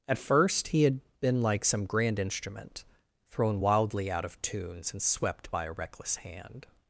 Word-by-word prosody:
At - - +1
first 195 - +3
he 155 -2 +4
had 135 -3 +4 0.2
been 125 -2 +2
like 105 -3 +1
some 105 - +3
grand 110 +1 0
instrument 95 -1 -6 0.5
thrown 110 -3 0
wildly 100 -1 +2
out 85 -2 -3
of - - -11
tunes 85 -4 -5
and 100 0 -8
swept 95 - 0
by 85 - -3
a 80 - -8
reckless - - -5
hand. - - -15
105 Hz, 175 wpm, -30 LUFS, 95-115 Hz, 0.5 s, he